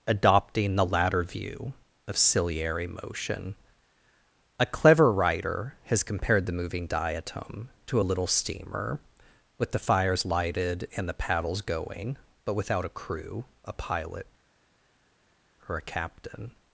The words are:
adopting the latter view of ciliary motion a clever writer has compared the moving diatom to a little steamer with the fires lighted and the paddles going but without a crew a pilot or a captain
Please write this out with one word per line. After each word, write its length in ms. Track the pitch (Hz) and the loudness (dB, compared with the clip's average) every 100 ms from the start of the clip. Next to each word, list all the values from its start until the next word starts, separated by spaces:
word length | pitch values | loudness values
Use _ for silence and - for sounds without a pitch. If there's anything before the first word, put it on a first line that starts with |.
| - | 0
adopting 680 | 104 101 98 - 113 101 98 | 4 6 6 4 -2 0 2
the 80 | |
latter 380 | 92 87 90 92 | 2 2 2 2
view 500 | 87 95 95 - - - _ _ - | -2 -6 -10 -8 -10 -10 _ _ -6
of 100 | - | 2
ciliary 720 | - 104 87 78 80 80 87 | 4 4 2 -2 -2 -2 -4
motion 640 | 90 - - - 101 92 - _ _ _ _ _ _ _ _ _ - | -8 -10 -8 -6 -4 -6 -10 _ _ _ _ _ _ _ _ _ -2
a 80 | |
clever 460 | 127 - 156 156 143 | 0 8 8 10 8
writer 640 | 98 87 82 85 87 123 - | 6 2 2 -2 -4 -6 -12
has 200 | - 110 | -2 0
compared 420 | - 101 - 104 | 0 -4 2 2
the 80 | 90 | 2
moving 340 | 87 87 87 85 | -4 -4 -4 -2
diatom 800 | 82 82 80 - - - 101 120 - | -2 -2 -4 -6 -10 -10 -12 -12 -16
to 140 | - 120 | -2 0
a 100 | 95 | 2
little 200 | 92 90 | 0 0
steamer 760 | - - 90 90 98 107 147 - _ - _ _ _ | 0 -2 -8 -8 -6 -6 -6 -10 _ -20 _ _ _
with 140 | 120 | -2
the 80 | 110 | -2
fires 440 | - 98 92 92 | 2 2 4 0
lighted 640 | 95 85 85 85 90 87 - - | 0 0 0 -2 -2 -2 -6 -6
and 100 | 87 | -6
the 60 | |
paddles 480 | - - 85 82 98 | -4 -2 0 0 -4
going 560 | - 80 - - 117 143 - _ | -4 -4 -4 -8 -8 -8 -14 _
but 100 | - | -4
without 300 | 104 - 95 | -4 -2 -2
a 40 | 87 | -4
crew 560 | - - 82 82 104 - _ | -10 -8 -8 -6 -10 -12 _
a 100 | - | -12
pilot 540 | - - 85 80 87 - _ _ _ _ _ _ _ _ _ _ _ _ _ - | -10 -4 -4 -4 -10 -12 _ _ _ _ _ _ _ _ _ _ _ _ _ -8
or 80 | 78 | -8
a 60 | |
captain 720 | - 85 85 - - - 113 - _ | -6 -6 -6 -10 -16 -12 -14 -16 _